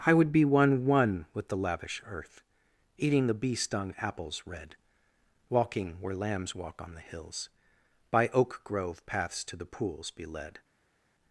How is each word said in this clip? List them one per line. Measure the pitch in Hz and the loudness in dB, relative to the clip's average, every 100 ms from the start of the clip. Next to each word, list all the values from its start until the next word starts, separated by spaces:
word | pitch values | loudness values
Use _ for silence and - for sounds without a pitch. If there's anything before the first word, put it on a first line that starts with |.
I | - | 6
would | 165 156 | 6 6
be | 156 | 6
one | 147 139 139 135 131 | 6 6 6 4 4
one | 139 117 90 82 | 4 4 0 -4
with | 104 - | -10 -4
the | 98 | -2
lavish | 95 82 - - - | -2 -2 -6 -12 -10
earth, | 90 - - _ _ _ _ _ - | -12 -12 -20 _ _ _ _ _ -4
Eating | 151 143 127 | 2 4 2
the | |
bee | 107 131 | 0 0
stung | 117 - 104 98 - | -2 -2 -4 -4 -6
apples | 107 - 80 - - | -6 -6 -10 -10 -12
red: | 85 76 - _ _ _ _ _ _ _ | -14 -14 -20 _ _ _ _ _ _ _
Walking | 123 117 113 92 87 | 0 2 -2 -6 -6
where | 95 | -8
lambs | 95 104 98 90 | -4 -2 -2 -4
walk | 92 85 - | -8 -12 -12
on | 87 | -14
the | 82 | -14
hills; | - 85 80 - - _ _ _ _ _ _ | -14 -14 -12 -14 -14 _ _ _ _ _ _
By | 117 120 | 2 4
oak | 131 123 - | 4 2 -2
grove | - 101 90 85 - | -6 -4 -4 -8 -6
paths | 104 85 - | -4 -4 -6
to | - 85 | -12 -12
the | |
pools | 85 - 107 78 78 | -14 -6 -6 -4 -12
be | - 80 | -12 -10
led. | 78 76 - _ _ _ _ _ _ _ | -10 -10 -14 _ _ _ _ _ _ _